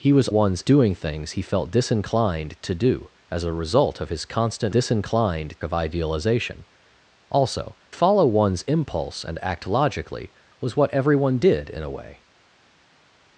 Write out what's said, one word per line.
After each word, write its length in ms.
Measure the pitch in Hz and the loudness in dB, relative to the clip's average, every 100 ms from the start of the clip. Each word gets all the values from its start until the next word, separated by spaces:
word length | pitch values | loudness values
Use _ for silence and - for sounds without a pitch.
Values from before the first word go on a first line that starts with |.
He 100 | 139 | 6
was 180 | 143 113 | 6 6
one's 340 | 104 104 90 | 4 2 2
doing 320 | - 143 113 87 | 4 6 4 0
things 360 | 78 76 76 | -4 -6 -8
he 100 | - | -8
felt 280 | - 98 78 | -4 -4 0
disinclined 840 | 113 - 113 95 113 110 82 78 - | 0 2 -2 0 0 0 -2 -8 -10
to 120 | - | -8
do, 360 | 87 123 95 - _ _ | 0 0 0 -6 _ _
as 140 | 87 | -6
a 80 | 85 | -4
result 480 | 82 80 117 113 - | -4 0 2 2 -2
of 80 | 85 | -8
his 160 | 82 | -8
constant 500 | - - 113 - 113 | -6 -2 -2 -2 0
disinclined 880 | 117 - 110 - 113 110 80 78 - | 0 0 -2 0 0 0 -2 -6 -8
of 120 | 82 | -4
idealization. 920 | 85 82 82 80 78 107 117 - - - _ _ _ _ _ _ | -2 -2 -2 -2 -2 0 0 -2 -12 -20 _ _ _ _ _ _
Also, 480 | 139 131 - - - _ | 0 0 -4 -10 -14 _
follow 380 | - 175 208 147 | 0 2 4 4
one's 340 | 104 104 90 - | 4 2 0 0
impulse 560 | 165 147 85 69 - | -2 -2 -4 -6 -8
and 160 | - 82 | -10 -6
act 240 | 92 90 90 | -6 -6 -2
logically 640 | 113 147 - 73 57 - _ _ _ | 0 0 -2 -8 -12 -12 _ _ _
was 160 | 127 147 | -4 0
what 180 | 143 | 2
everyone 440 | 139 135 143 139 127 | 2 2 2 2 2
did 300 | 127 76 76 | 2 2 -4
in 140 | - | -10
a 80 | 76 | -8
way. 320 | 67 57 - _ _ _ _ _ _ _ _ _ _ _ | -10 -14 -20 _ _ _ _ _ _ _ _ _ _ _